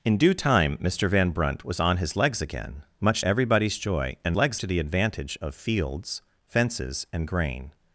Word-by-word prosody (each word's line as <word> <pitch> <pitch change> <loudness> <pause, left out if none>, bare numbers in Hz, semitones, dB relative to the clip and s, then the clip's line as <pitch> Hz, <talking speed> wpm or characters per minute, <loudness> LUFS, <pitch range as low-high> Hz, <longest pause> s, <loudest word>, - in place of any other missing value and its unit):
In 110 -3 +3
due 175 - +6
time, 95 - +3
Mister 90 +3 0
Van 95 -2 +4
Brunt 75 -4 -2
was - - -6
on 90 +2 +3
his 90 -3 -3
legs - - +2
again, 70 - -8 0.2
much 110 +1 +3
everybody's 105 0 +3
joy, 85 -12 -3
and 85 -1 -1
legs 135 - +2
to - - -5
the 90 -2 -1
advantage 85 -2 -1
of - - -6
fields, 95 -12 -4 0.2
fences, 115 - -1
and 80 -3 -4
grain. 75 -5 -4
90 Hz, 180 wpm, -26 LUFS, 80-110 Hz, 0.2 s, due